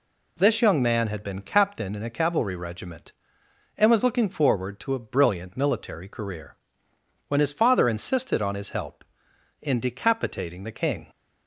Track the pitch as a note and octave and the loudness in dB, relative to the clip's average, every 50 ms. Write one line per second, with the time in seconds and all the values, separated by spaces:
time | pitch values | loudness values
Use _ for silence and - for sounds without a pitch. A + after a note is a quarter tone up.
0 | _ _ _ _ _ _ _ - F3 A3 A3 - A#3+ G#3+ F3+ D3 B2 A#2+ A#2 A#2 | _ _ _ _ _ _ _ 4 4 4 4 4 4 4 4 4 2 2 2 2
1 | A#2 G#2 G#2+ G#2 G2+ G2+ F#2+ G2 G2 - - G#3 G3+ F#3+ - - G#2+ F#2+ G#2 G#2 | 2 0 -2 -6 -6 -6 -8 -8 -10 0 2 2 2 2 -2 -6 -4 -4 -4 -6
2 | G#2+ A#2 - - D#3+ E3+ F3 D#3 A#2 G2 F#2 F2 F2 E2+ F2 - - F2 E2 D#2+ | -6 -8 -4 -2 -2 0 0 0 0 0 -2 -4 -6 -8 -8 -8 -10 -10 -12 -12
3 | _ - _ _ _ _ _ _ _ _ _ _ _ _ _ - G#3+ A3+ A#3+ G#3 | _ -20 _ _ _ _ _ _ _ _ _ _ _ _ _ 2 4 4 4 4
4 | A#3+ A3+ A3+ B3 A3+ F#3+ - - D#3 C3 A2 F2+ F#2 G2 G#2 _ - - C3+ B2+ | 2 0 2 2 0 0 2 2 4 4 4 2 -2 -8 -8 _ -4 -4 -4 -4
5 | A#2 - - C3+ C#3+ A#2+ G2 E2+ F2+ F2+ - B2 C#3 D3 B2 - - - E2 E2 | -6 -2 2 4 4 4 2 -2 -6 -8 -4 -2 0 0 0 -2 -4 -10 -10 -10
6 | F2+ G2 - - G#2+ G2 F2+ D#2+ C#2+ C#2 - _ _ _ _ _ _ _ _ _ | -10 -10 -8 -8 -6 -6 -6 -8 -10 -14 -20 _ _ _ _ _ _ _ _ _
7 | _ _ _ _ _ _ C#3+ C#3+ D3 C#3 - - A3 B3 B3+ G#3 C#3+ A#2+ A2+ G#2+ | _ _ _ _ _ _ 2 2 2 0 2 2 4 4 4 4 4 2 2 0
8 | - - C4 B3+ - - D#3 A2 G#2 G2+ G2+ G2+ G2+ - - G#2+ E2 D2+ _ _ | -2 -2 -2 -2 0 -2 -2 0 0 -2 -2 -4 -6 -6 -6 -6 -6 -6 _ _
9 | - _ _ _ _ _ _ _ _ _ _ _ - D3 C3 A#2+ A2+ B2+ A#2+ - | -20 _ _ _ _ _ _ _ _ _ _ _ -4 -2 -2 0 -2 -4 -6 0
10 | - A3+ A3 A3+ - G#2+ - - F#2 E2+ E2+ F2+ G2 A2 G#2+ - - D#3 A2 G2 | 0 0 0 0 -4 -6 -4 -6 -6 -6 -6 -8 -10 -10 -6 -4 -4 -4 -4 -4
11 | D#2+ - _ _ _ _ _ _ _ | -8 -16 _ _ _ _ _ _ _